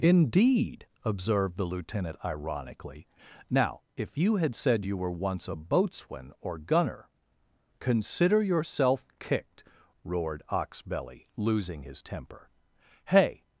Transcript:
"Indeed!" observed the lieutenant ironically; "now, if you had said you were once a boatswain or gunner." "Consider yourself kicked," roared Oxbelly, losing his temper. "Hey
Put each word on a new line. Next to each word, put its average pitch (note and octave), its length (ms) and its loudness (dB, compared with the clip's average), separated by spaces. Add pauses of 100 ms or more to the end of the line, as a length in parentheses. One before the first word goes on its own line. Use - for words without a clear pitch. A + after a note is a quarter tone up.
"Indeed!" E3+ 840 4 (180)
observed G2 520 0
the F#2+ 100 0
lieutenant F2+ 580 -4
ironically; D2+ 800 -6 (460)
"now, A2+ 300 0 (140)
if - 220 -6
you G3+ 200 2
had D#3 180 0
said A2+ 280 2
you G2 140 -2
were F2+ 140 -2
once F#2 360 -4
a E2+ 80 -6
boatswain E2 880 -4
or F2 160 -6
gunner." A#2+ 500 0 (720)
"Consider F3 640 2
yourself E3 640 0 (140)
kicked," - 440 -4 (400)
roared E2 440 -2
Oxbelly, D#2 800 -6 (100)
losing G#2 460 -2
his - 180 -14
temper. - 480 -12 (600)
"Hey F3+ 340 4 (160)